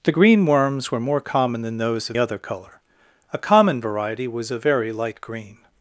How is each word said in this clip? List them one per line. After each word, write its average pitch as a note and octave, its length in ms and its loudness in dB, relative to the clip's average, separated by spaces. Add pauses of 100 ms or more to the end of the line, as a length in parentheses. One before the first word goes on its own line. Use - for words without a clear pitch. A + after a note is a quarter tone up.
The F3 80 2
green G3 360 6
worms C#3 440 2
were A#2+ 100 -2
more C#3 200 -2
common B2+ 400 -2
than A2+ 160 -6
those A2+ 340 -2
of A2+ 80 -4
other A2 220 0
color - 420 -12 (500)
a - 60 -8
common G3 420 4
variety A2 480 -4
was A#2 220 -6
a B2 80 -4
very A#2 340 0
light A2+ 300 -6
green. G#2+ 380 -14 (220)